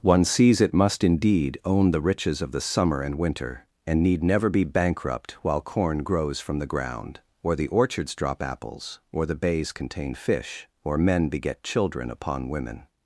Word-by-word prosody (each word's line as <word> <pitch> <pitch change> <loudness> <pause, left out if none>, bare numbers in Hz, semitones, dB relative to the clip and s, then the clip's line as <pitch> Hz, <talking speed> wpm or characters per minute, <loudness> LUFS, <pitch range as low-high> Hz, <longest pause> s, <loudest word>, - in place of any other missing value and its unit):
One 90 -4 +6
sees 120 +5 +6
it - - +4
must 100 +4 +3
indeed 85 -5 +3
own 95 0 +4
the 80 -2 0
riches 95 +5 0
of - - -5
the - - -3
summer 80 -6 +1
and 70 0 -4
winter, 70 -6 -4 0.2
and 80 0 +2
need 90 -1 +3
never 105 +5 +3
be 95 0 +3
bankrupt 90 -2 -2
while - - 0
corn 75 -2 -1
grows 80 -6 -1
from 75 - -5
the 75 - -3
ground, 65 -3 -6 0.2
or 85 0 +1
the 75 -2 -2
orchards - - 0
drop - - -4
apples, - - -8
or 80 0 -2
the 85 - -2
bays 80 -1 -1
contain 70 -4 -7
fish, - - -3 0.2
or 75 0 -2
men 85 -1 +3
beget - - -5
children - - -2
upon 65 +1 -6
women. 65 -5 -7
80 Hz, 185 wpm, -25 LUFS, 75-90 Hz, 0.2 s, One